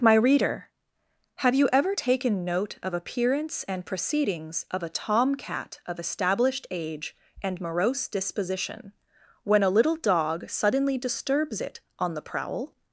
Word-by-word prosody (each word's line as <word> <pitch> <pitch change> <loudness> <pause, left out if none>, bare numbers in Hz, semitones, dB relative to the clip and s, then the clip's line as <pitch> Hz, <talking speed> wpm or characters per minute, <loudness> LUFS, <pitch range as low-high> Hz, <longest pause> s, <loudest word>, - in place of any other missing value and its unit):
My 225 -1 +9
reader, 255 +6 +4 0.6
have 250 -2 +3
you 275 -1 +5
ever 280 +9 +4
taken 250 - +1
note 180 +3 -2
of 185 - -4
appearance 250 - -1
and 185 -2 -5
proceedings 185 - -1
of 185 - -2
a 170 - -4
tom 235 +10 +2
cat - - -7
of 175 -1 -6
established 220 +10 +1
age 155 -3 -5 0.3
and 185 -2 -3
morose 190 +9 0
disposition 195 0 -3 0.5
when 210 0 +5
a 195 - +4
little 235 - +4
dog 170 - +1
suddenly 270 +5 +2
disturbs 270 +4 -1
it - - -7 0.2
on 180 -2 0
the 155 - -5
prowl? - - -5
210 Hz, 145 wpm, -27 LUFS, 180-260 Hz, 0.6 s, My